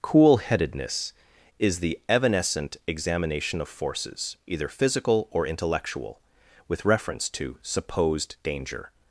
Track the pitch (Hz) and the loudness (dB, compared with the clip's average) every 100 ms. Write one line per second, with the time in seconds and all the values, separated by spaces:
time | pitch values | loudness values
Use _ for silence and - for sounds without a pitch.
0 | - 156 156 131 - 110 76 69 64 - | 6 8 10 8 4 0 0 -4 -6 -6
1 | - _ _ _ _ _ 107 87 85 - | -8 _ _ _ _ _ 0 2 -2 -4
2 | - 120 127 98 - 78 71 - - 80 | 0 2 4 2 0 -4 -6 -8 -8 -6
3 | 87 87 82 76 - 87 73 - 73 - | -2 -2 -2 -2 -4 -4 -6 -6 -6 -4
4 | - - - - - 82 73 - 135 131 | -8 -8 -10 -10 -8 -6 -6 0 0 2
5 | 123 110 - 85 76 82 85 80 - - | 2 2 2 -2 -2 -2 0 0 -2 -8
6 | 53 - _ _ _ - - 87 101 110 | -8 -14 _ _ _ -20 -6 -2 2 2
7 | - 82 - - 65 62 - - - - | 0 -6 -8 -6 -8 -8 -6 -6 -4 0
8 | 82 78 - - 78 71 67 55 50 _ | 0 0 -6 -8 -6 -6 -8 -10 -14 _
9 | _ | _